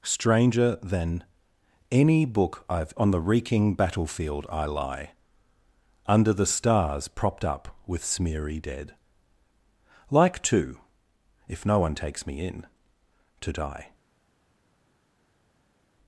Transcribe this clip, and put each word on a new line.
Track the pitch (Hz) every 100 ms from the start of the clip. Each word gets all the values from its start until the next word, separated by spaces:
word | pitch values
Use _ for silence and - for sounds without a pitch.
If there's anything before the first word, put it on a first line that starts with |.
Stranger | - - 117 113 123 117 120 104
than | 95 92 85 85 - _ _ _ _ _ _
any | 127 151 160
book | 143 107 90 - -
I've | 87 78
on | - 101
the | 92
reeking | 82 117 120 110 104
battlefield | 90 92 92 80 - 78 73 -
I | 78
lie, | 76 73 67 67 73 _ _ _ _ _ _ _ _ _
Under | - 104 107
the | 101
stars, | 98 - 117 110 80 71 -
propped | - 101 -
up | 85 69 - -
with | - 87
smeary | - - 85 78 76 78
dead, | 76 67 - - _ _ _ _ _ _ _ _ _ _ _
Like | 143 175 -
too, | - 107 67 62 _ _ _ _ _ _ -
if | 85
no | 101 104
one | 82
takes | 73 76 69
me | - 69
in, | 90 - - _ _ _ _ _ _ _
to | -
die. | 78 73 69 - _ _ _ _ _ _ _ _ _ _ _ _ _ _ _ _ _ _ _ _ _